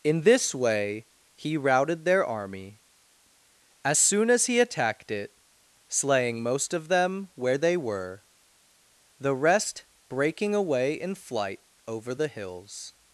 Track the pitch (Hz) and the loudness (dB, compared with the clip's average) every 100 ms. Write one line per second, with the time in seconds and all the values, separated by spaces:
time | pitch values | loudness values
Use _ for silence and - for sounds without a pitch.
0 | 151 160 160 247 - 135 120 107 101 107 | 2 4 6 6 2 0 2 2 -2 -6
1 | - _ _ _ 156 156 135 131 143 170 | -12 _ _ _ -6 0 4 4 2 0
2 | 160 190 - 110 98 98 95 107 _ _ | 2 2 2 -4 -8 -12 -14 -20 _ _
3 | _ _ _ _ _ _ _ _ 139 151 | _ _ _ _ _ _ _ _ -2 2
4 | - 202 226 247 - 240 240 - 117 107 | 2 2 4 2 4 2 2 0 -2 -2
5 | - 104 101 _ _ _ _ _ _ - | -8 -8 -8 _ _ _ _ _ _ -4
6 | 139 135 123 117 117 135 - 170 156 180 | 2 2 2 -2 -2 -2 -2 -6 0 0
7 | 180 190 196 - 127 135 165 180 123 101 | 0 -4 -10 -4 -2 2 2 0 -2 -6
8 | 92 95 _ _ _ _ _ _ _ _ | -8 -12 _ _ _ _ _ _ _ _
9 | _ _ 135 131 156 202 - - - _ | _ _ -2 2 4 2 0 -10 -20 _
10 | _ 131 147 - 208 208 190 131 131 160 | _ -2 -2 0 -2 0 0 0 0 -2
11 | 180 196 - 117 101 107 _ _ - 113 | -8 -10 -6 -4 -4 -8 _ _ -10 -10
12 | 117 127 156 113 98 90 101 - - _ | -8 -4 -4 -6 -10 -12 -14 -18 -18 _
13 | _ | _